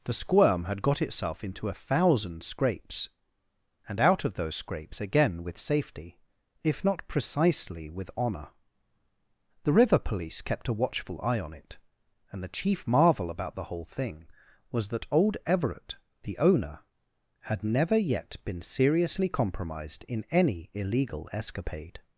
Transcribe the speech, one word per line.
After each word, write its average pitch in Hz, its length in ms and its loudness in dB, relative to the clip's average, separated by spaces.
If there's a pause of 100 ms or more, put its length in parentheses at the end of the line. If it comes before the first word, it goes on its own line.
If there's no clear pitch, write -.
The 117 80 -2
'Squirm' 104 520 4
had 98 160 -4
got 143 200 2
itself - 420 -2
into 104 260 -6
a 92 60 -6
thousand 120 680 2
scrapes, - 640 -2 (800)
and 101 120 -4
out 160 260 4
of 110 80 0
those 82 220 -4
scrapes - 480 -6
again 101 420 2
with 85 140 -6
safety, - 640 -4 (420)
if 156 220 0
not 196 240 0
precisely 127 800 0
with 90 280 -8
honour. 110 340 -4 (1120)
The 147 80 4
river 202 260 6
police 87 420 -2
kept - 280 -4
a 110 80 0
watchful 104 440 -4
eye 113 200 0
on 78 120 -8
it, - 260 -18 (520)
and 95 100 -6
the 92 140 -8
chief - 320 0
marvel 123 420 4
about 85 280 -6
the 90 80 -6
whole 85 200 -6
thing 82 440 -8 (420)
was 113 180 0
that 113 220 -6
old 196 340 4
Everett, 160 520 -2 (260)
the 101 160 -6
owner, 113 440 2 (580)
had 107 240 -2
never 143 320 2
yet 151 480 0
been 90 160 -6
seriously 165 640 2
compromised 82 800 -4
in 113 240 -4
any 120 420 2
illegal 101 600 -2
escapade. 87 680 -6 (180)